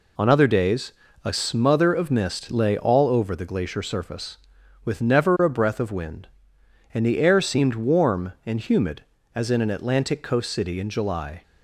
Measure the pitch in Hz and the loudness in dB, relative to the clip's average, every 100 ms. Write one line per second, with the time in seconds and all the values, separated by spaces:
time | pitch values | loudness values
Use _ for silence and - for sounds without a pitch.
0 | _ - 107 143 139 104 92 123 - _ | _ -2 2 6 6 4 2 0 -4 _
1 | _ _ - - - 117 127 151 170 175 | _ _ -8 -6 -4 0 2 4 2 0
2 | 170 123 92 - - 117 110 104 110 127 | 0 0 0 -6 -6 0 0 2 2 4
3 | 143 123 98 90 87 92 90 107 - 98 | 4 0 0 -6 -6 -6 -4 -6 -6 -8
4 | - - - - _ _ _ - - 104 | -8 -12 -14 -16 _ _ _ -10 -6 -2
5 | 117 135 170 180 175 117 107 - 113 98 | 2 4 4 2 2 2 0 0 -4 -4
6 | 80 85 - _ _ _ _ _ _ 113 | -6 -10 -18 _ _ _ _ _ _ -2
7 | 113 120 160 190 - - 135 113 113 170 | 0 2 4 2 2 0 0 0 0 2
8 | 147 90 90 - - 113 - 220 90 73 | 2 0 -6 -10 -6 -6 0 2 2 -4
9 | _ _ _ 117 117 120 110 95 117 131 | _ _ _ -6 -2 0 0 -2 -2 -2
10 | 139 147 - 120 - - 90 87 101 117 | 0 -6 -2 -4 -2 -6 -4 -4 -4 -4
11 | 101 87 73 90 _ _ | -4 -4 -6 -12 _ _